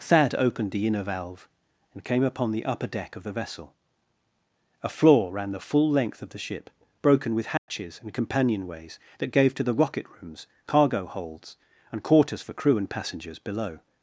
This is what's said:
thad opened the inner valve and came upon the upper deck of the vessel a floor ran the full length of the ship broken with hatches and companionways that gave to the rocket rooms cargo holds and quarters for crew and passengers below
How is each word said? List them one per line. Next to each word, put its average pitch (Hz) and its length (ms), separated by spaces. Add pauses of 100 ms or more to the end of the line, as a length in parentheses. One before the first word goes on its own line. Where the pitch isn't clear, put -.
thad 151 340
opened 117 360
the 101 160
inner 107 160
valve 92 440 (460)
and 98 100
came 123 200
upon 127 280
the 110 140
upper 123 220
deck 95 280
of 95 60
the 104 100
vessel 87 440 (1040)
a - 80
floor 127 420
ran 101 220
the 98 80
full 151 320
length 135 320
of 98 60
the 113 100
ship - 300 (320)
broken 139 340
with 110 120
hatches - 540
and 110 120
companionways 98 840 (200)
that 131 160
gave 135 220
to - 80
the 120 100
rocket 139 360
rooms - 380 (200)
cargo 131 380
holds 82 520 (340)
and 110 120
quarters 147 380
for - 120
crew 139 240
and 101 120
passengers 82 500
below 101 400 (240)